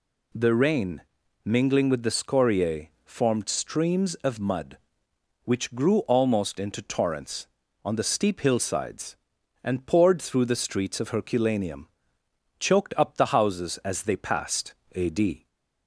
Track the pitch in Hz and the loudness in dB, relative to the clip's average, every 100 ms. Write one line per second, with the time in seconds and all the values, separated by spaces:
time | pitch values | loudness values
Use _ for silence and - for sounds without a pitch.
0 | _ _ _ 113 117 117 143 151 92 76 | _ _ _ 0 2 4 2 2 -2 -6
1 | _ _ _ _ 101 120 135 139 135 127 | _ _ _ _ 0 2 4 2 2 0
2 | 113 - - 135 123 98 87 78 78 _ | 0 -4 -2 2 4 4 0 -2 -10 _
3 | _ - 117 110 - - - 156 170 180 | _ 0 0 0 -2 -6 -4 -2 0 0
4 | 190 - 135 110 101 90 69 - _ _ | -2 -2 -4 -2 -4 -4 -6 -16 _ _
5 | _ _ _ _ - 123 - 120 151 214 | _ _ _ _ -2 -2 -2 -2 2 2
6 | - 123 131 110 101 - 101 104 - - | 4 2 4 2 0 -4 -8 -8 -8 -2
7 | 92 76 67 - - _ _ _ - 110 | -2 -2 -8 -12 -14 _ _ _ -6 -4
8 | - - 208 202 139 120 - 76 62 55 | -2 0 -2 2 0 0 0 -4 -6 -12
9 | - - _ _ _ _ - 127 - 175 | -16 -16 _ _ _ _ -6 -6 2 6
10 | 175 175 - 127 120 120 - 101 98 - | 6 4 0 0 2 0 -2 -2 -4 -4
11 | 113 110 - 123 110 107 92 71 73 _ | -4 -4 -2 0 0 0 -4 -8 -16 _
12 | _ _ _ _ _ _ - 196 - - | _ _ _ _ _ _ 2 2 2 0
13 | 151 - 127 127 107 90 87 - 98 92 | 0 2 2 4 2 0 -6 -6 -4 -4
14 | 107 95 - 85 69 - - _ _ 92 | -2 -2 -2 -4 -2 -6 -6 _ _ -4
15 | 87 80 101 71 _ _ _ _ | -2 0 -2 -2 _ _ _ _